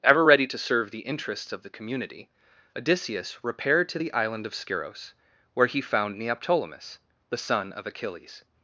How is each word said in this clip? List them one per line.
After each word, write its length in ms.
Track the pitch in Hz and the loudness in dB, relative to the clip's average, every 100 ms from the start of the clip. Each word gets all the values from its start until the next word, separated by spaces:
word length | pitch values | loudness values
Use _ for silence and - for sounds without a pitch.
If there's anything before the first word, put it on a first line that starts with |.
Ever 220 | 123 147 | 8 8
ready 240 | 160 143 131 | 10 8 6
to 100 | 117 | -4
serve 340 | - 120 104 | 0 0 0
the 80 | 110 | -8
interests 520 | - 147 - 104 - | -6 -6 -6 -8 -8
of 120 | 98 | -10
the 60 | 98 | -10
community, 600 | - 107 131 104 - - _ _ _ _ - | -14 -8 -6 -6 -12 -18 _ _ _ _ -4
Odysseus 640 | 123 180 - 101 - - | 0 0 0 -6 -6 -8
repaired 460 | 120 - 139 160 175 | -8 -4 2 2 2
to 100 | 160 | -4
the 160 | 165 | -2
island 320 | 117 110 110 | 0 0 -2
of 80 | 107 | -8
Scyros, 600 | - - 90 73 - - _ _ _ _ | -10 -6 -6 -6 -12 -20 _ _ _ _
where 140 | - 120 | 2 4
he 140 | 139 | 2
found 360 | - 110 104 101 | 0 0 0 -4
Neoptolemus, 800 | 117 117 - 170 87 67 - - _ _ _ | -4 -4 0 0 0 -10 -18 -20 _ _ _
the 80 | 120 | -8
son 360 | - 113 98 | -2 -2 -2
of 140 | - 101 | -10 -12
Achilles. 580 | - 110 85 76 - _ _ | -8 -8 -8 -16 -20 _ _